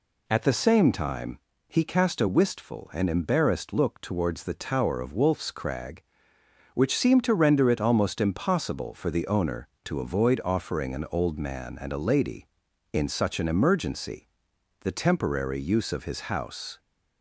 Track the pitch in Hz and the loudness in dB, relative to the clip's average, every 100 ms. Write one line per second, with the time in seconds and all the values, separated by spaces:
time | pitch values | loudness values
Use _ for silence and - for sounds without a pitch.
0 | _ _ _ 110 - 123 226 226 156 - | _ _ _ 0 2 2 4 6 4 4
1 | 73 67 - - _ _ _ 165 160 185 | -4 -4 -8 -12 _ _ _ -2 0 0
2 | 185 - 104 107 190 - - - - 78 | 0 0 2 2 2 -2 -12 -12 -8 -2
3 | 90 82 80 143 143 90 - 107 143 - | 0 0 0 2 2 0 -2 0 0 -2
4 | - 87 87 82 - 82 - 131 98 64 | -8 -2 -2 -2 -6 -8 -4 0 0 -2
5 | 64 80 147 156 - - 78 64 62 80 | -6 0 0 0 -6 -6 -6 -6 -8 -14
6 | _ _ _ _ _ _ _ - 135 - | _ _ _ _ _ _ _ 0 0 2
7 | 247 254 247 202 151 143 127 117 110 117 | 4 4 4 4 6 6 4 4 4 4
8 | 101 - 104 92 - 175 - 71 58 - | 2 2 0 0 0 0 -2 -6 -6 -4
9 | 87 80 - 104 80 58 58 _ - 73 | -2 -2 0 0 0 -4 -10 _ -8 -6
10 | 64 92 117 127 - 92 - 82 65 65 | -2 0 2 2 0 -2 -2 -4 -2 -4
11 | 76 85 87 78 71 65 62 64 71 71 | -4 0 0 -2 -6 -6 -8 -8 -6 -4
12 | 85 143 - 55 _ _ _ _ _ 82 | 0 2 0 -6 _ _ _ _ _ -2
13 | 73 - 95 - 82 85 147 190 80 - | -2 0 -2 0 0 2 2 2 -2 -6
14 | - 53 _ _ _ _ _ _ 95 - | -10 -12 _ _ _ _ _ _ -6 -2
15 | 170 180 82 71 67 69 71 110 - 69 | 0 0 0 -2 -2 -4 0 -2 0 -6
16 | 80 69 - 90 57 - - - _ _ | -6 -8 -6 -6 -6 -12 -14 -16 _ _
17 | _ _ | _ _